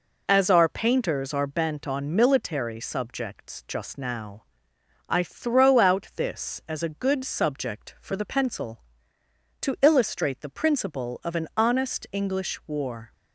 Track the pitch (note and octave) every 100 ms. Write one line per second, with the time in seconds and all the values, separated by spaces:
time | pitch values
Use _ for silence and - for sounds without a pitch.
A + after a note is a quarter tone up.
0 | _ _ - G3 F#3+ F3 E3 - A3+ B3+
1 | G#3 C#3+ C3+ C#3+ C#3+ E3+ D#3+ D3+ D3+ C3+
2 | C#3+ F3+ B3 C4+ - D3+ A#2 A2+ - C#3
3 | B2 - G#2+ - - - - B2 - -
4 | C3 A#2 G#2+ G2+ _ _ _ _ _ _
5 | _ F3+ F3 - A#3+ B3 C4+ C4 F#3+ F#3+
6 | - - C3 - - - - D#3 E3 D3+
7 | C4 C#4 B3+ - E3 C3+ B2 G#2+ - -
8 | - F#3+ G#3 C4+ C4 - A#2+ A2+ _ _
9 | _ _ _ _ _ _ - - D4 D4+
10 | A3 - D3 C3+ C#3+ - D#4 D4 F3 C#3+
11 | B2 B2 E3+ D#3+ D#3+ - A3+ B3 C4 -
12 | - G3+ G3 F#3+ F#3 - - D3+ C3+ A#2
13 | A2+ _ _